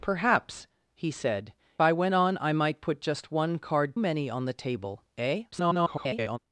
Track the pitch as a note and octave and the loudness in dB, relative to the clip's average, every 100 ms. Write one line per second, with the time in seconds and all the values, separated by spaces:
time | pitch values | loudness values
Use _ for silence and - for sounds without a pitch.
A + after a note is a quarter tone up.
0 | - F3+ A#3 F#3+ - - - _ _ _ | -2 0 4 2 0 -18 -18 _ _ _
1 | E3 - B2+ G2+ G#2+ _ _ - D#3+ E3 | -6 -2 -2 -2 -6 _ _ 2 4 4
2 | F#3 F#3 F3+ F#3+ D3+ D#3 D3+ - - D3 | 4 4 4 2 0 2 0 0 -4 -2
3 | - D3 - D#3 D#3+ E3+ - D3+ D3 A#3 | -2 -4 -2 -2 0 -2 0 0 0 0
4 | G3 D#3 C#3 A#2+ B2+ B2 C3 A#2+ G2 G2+ | 0 0 -2 -2 -4 -4 -4 -4 -4 -10
5 | _ - B2 F#3 A#3 - F3 F3 E3+ - | _ -4 -2 -2 -6 0 2 2 0 0
6 | C3+ A#2 G#2+ A#2 _ | -4 -4 -4 -6 _